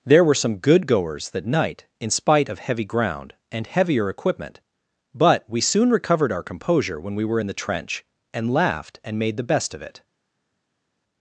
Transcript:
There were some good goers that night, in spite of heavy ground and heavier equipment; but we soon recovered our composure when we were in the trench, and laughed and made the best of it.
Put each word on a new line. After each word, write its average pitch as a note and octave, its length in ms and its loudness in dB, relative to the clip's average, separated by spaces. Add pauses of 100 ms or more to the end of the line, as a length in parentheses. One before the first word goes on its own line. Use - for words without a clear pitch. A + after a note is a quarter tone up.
There D3+ 200 8
were D3+ 100 4
some A#2 240 0
good D#3 300 4
goers F2 420 -2
that F2+ 160 -8
night, A#2+ 400 -2 (140)
in A2 100 -6
spite D3+ 400 2
of F#2+ 80 -8
heavy A#2 280 -4
ground G2 500 -4 (160)
and A2+ 160 -6
heavier D3+ 420 0
equipment; E2+ 500 -6 (540)
but C#3 340 4
we A#2 140 -2
soon A#3 300 2
recovered D#3+ 400 2
our F2+ 100 -4
composure F#2+ 580 -2
when G2 140 -8
we G#2+ 120 -2
were A2+ 140 -2
in G#2 100 -2
the F#2+ 140 -8
trench, - 440 -6 (260)
and A#2+ 220 -2
laughed B2 500 -2
and A2 160 -6
made A2 160 -2
the B2 80 -6
best C#3 300 -2
of D2 80 -14
it. - 180 -16 (1200)